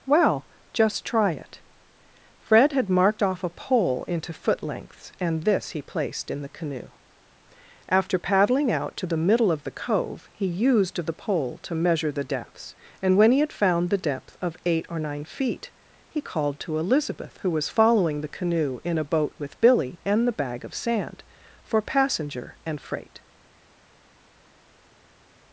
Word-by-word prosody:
"Well, 295 +5 +4 0.3
just 220 -2 +2
try 215 -6 +2
it!" - - -14 0.8
Fred 230 +7 +6
had 260 -7 0
marked 190 +4 +4
off 190 -2 0
a 180 - -1
pole 180 - 0
into 170 -1 -4
foot - - -1
lengths - - -9
and 165 -3 -1
this 205 0 +1
he 155 - -5
placed - - -5
in 145 - -5
the 140 - -8
canoe. 140 -6 -8 1.0
After 190 0 +2
paddling 205 +9 +3
out - - -2
to - - -3
the 165 -2 -1
middle 205 +5 +4
of 150 -3 -2
the - - -6
Cove - - -3
he 195 - -2
used 200 +1 +2
the 165 -2 -3
pole 160 - -2
to 170 - -6
measure 165 -2 +1
the 140 0 -3
depths - - -7 0.3
and 190 0 +4
when 215 +3 +8
he 265 - +4
had 300 +1 +1
found 175 -3 +2
the 200 - +2
depth 145 -8 -5
of 175 -2 -3
eight 165 -2 +1
or 170 -1 -4
nine 145 -1 -5
feet 270 - -4 0.4
he 300 - -3
called 145 - -3
to 155 -4 -4
Elizabeth, 255 - -1
who 185 - 0
was 155 -2 -1
following 210 -10 +4
the 150 - -5
canoe 160 -5 -2
in 170 -1 -1
a 155 - 0
boat 155 0 -1
with 145 -1 -9
Billy 225 - +5
and 210 +4 +2
the 245 - +1
bag 125 - -5
of - - -11
sand, 235 -2 -3 0.4
for 220 -1 +1
passenger 185 - -1
and 155 -4 -5
freight. - - -9
180 Hz, 170 wpm, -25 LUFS, 155-220 Hz, 1.0 s, when